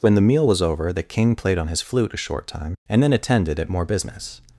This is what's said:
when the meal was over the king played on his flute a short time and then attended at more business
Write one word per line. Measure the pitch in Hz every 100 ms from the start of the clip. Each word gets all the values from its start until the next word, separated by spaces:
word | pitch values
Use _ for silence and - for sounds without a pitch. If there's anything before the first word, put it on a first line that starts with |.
when | 113
the | 104
meal | 101 147 143
was | 92
over | 85 76 82
the | 92
king | - - 113 113
played | 98 90
on | 80
his | 82
flute | - 127 107
a | -
short | - 78 -
time | - 78 90 -
and | 107
then | 143
attended | 123 - 120 80 76
at | 80
more | 92 85
business | 104 - - - - -